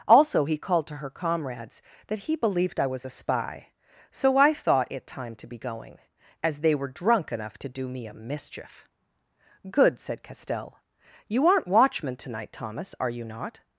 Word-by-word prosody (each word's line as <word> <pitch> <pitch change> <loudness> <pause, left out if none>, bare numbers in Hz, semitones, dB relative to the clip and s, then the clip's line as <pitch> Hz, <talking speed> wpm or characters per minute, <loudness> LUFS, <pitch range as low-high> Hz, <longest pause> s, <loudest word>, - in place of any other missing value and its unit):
Also 255 - +8
he 155 +1 0
called 170 -1 0
to 150 - -9
her 140 -1 -7
comrades 135 -8 -4 0.3
that 215 0 -3
he 310 +10 -1
believed 190 - 0
I - - +3
was 130 0 -4
a 130 - -7
spy, - - -2 0.4
so 265 -1 +3
I 285 +3 +8
thought 130 - +2
it 135 - -8
time 120 -3 -8
to 110 - -11
be 120 0 -11
going, 115 -1 -9 0.4
as 155 -3 0
they 160 0 +4
were 140 -1 -2
drunk 185 - +2
enough 110 -2 -6
to 140 - -7
do 130 0 -6
me 125 -2 -7
a 105 - -12
mischief." 135 +7 -7 0.8
"Good," 275 +7 +5
said - - -6
Castell. - - -7 0.5
"You 255 +9 +3
aren't 375 - +5
watchman 185 - +4
tonight, 110 -4 -7
Thomas, 115 - -7
are 125 - 0
you 120 0 -7
not? 110 0 -9
140 Hz, 185 wpm, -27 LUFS, 120-195 Hz, 0.8 s, Also